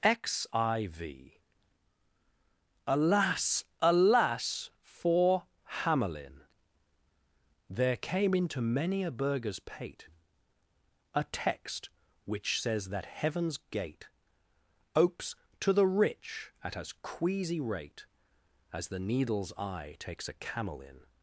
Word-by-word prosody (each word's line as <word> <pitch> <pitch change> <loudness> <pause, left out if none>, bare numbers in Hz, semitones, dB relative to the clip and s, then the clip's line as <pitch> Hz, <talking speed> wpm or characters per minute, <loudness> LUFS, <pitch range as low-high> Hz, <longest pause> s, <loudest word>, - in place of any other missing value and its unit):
X 230 +2 +3
I 115 -1 +1
V 75 -6 -12 1.5
Alas, 170 +8 +4 0.2
alas 180 +8 +5
for 180 +1 +3 0.4
Hamelin! 80 - -1 1.3
There 125 +6 +1
came 190 +1 +1
into 175 -8 +1
many 155 +12 +1
a 175 - -2
burgher's 130 -5 -2
pate - - -12 1.1
A - - +1
text - - -3 0.3
which 105 0 -1
says 110 -5 -2
that 100 -2 -7
heaven's 160 0 0
gate 90 -8 -6 0.9
Opes 175 +3 +3 0.2
to 195 - +4
the 200 -1 +6
rich 320 - 0
at - - -6
as - - -7
queasy 175 -1 -2
rate 105 - -6 0.7
As - - -5
the 95 - -6
needle's 105 -2 -1
eye 90 -7 -7
takes - - -8
a - - -8
camel - - -6
in! 65 -1 -20
135 Hz, 105 wpm, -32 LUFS, -, 1.5 s, the